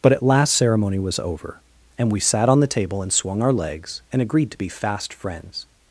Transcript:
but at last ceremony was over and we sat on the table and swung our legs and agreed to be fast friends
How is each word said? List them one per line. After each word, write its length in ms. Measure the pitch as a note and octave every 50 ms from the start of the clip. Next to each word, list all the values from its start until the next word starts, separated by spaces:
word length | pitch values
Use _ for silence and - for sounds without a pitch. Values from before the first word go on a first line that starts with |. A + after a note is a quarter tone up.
but 120 | - G#3 C#3+
at 100 | - B2+
last 300 | C3 C3+ C#3 D3 D3 -
ceremony 460 | - B2+ A#2 A2+ A2 G#2 G2 G2 F#2+
was 200 | F#2+ F#2 E2+ -
over 420 | - F2 E2 - - E2 - - _ _ _ _ _ _ _
and 140 | - A#2+ A2+
we 80 | G#2 G2
sat 300 | - - - G#2+ A2+ B2
on 100 | C3+ C#3+
the 80 | C#3+
table 340 | C#3 - A#2+ G2 E2+ G2 G2
and 120 | F#2+ F#2+ -
swung 280 | - - F#2+ F#2+ G#2
our 120 | A#2 C3+ C3+
legs 480 | G#2 E2 D2+ D2+ D#2+ D#2+ - - - _ _
and 100 | - C3
agreed 300 | B2 G#2+ C#3+ D#3+ D3+ G#2
to 60 | -
be 120 | - G2+ F2
fast 440 | - - - G#2+ G#2 G2+ - - -
friends 540 | - - G2 E2+ D#2+ - F#2 - - - _ _ _ _ _